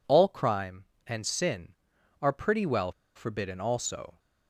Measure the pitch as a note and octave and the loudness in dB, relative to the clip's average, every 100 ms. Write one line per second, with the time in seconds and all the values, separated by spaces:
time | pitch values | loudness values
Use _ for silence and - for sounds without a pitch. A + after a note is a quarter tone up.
0 | - D3 F#3+ - B2+ G2+ F#2+ F#2 - _ | 6 6 6 2 0 0 -4 -12 -20 _
1 | - A2+ G#2 - F3 G2+ E2+ _ _ _ | -10 -8 -6 -2 -2 -4 -12 _ _ _
2 | _ _ C#3+ - - A3 F#3+ A2+ F2+ - | _ _ -2 0 0 0 2 0 0 -6
3 | _ - A#2+ G#2+ F#2+ F#2 G#2+ A#2+ - F2 | _ -10 -8 -6 -6 -4 -2 -2 -4 -8
4 | - _ _ _ | -12 _ _ _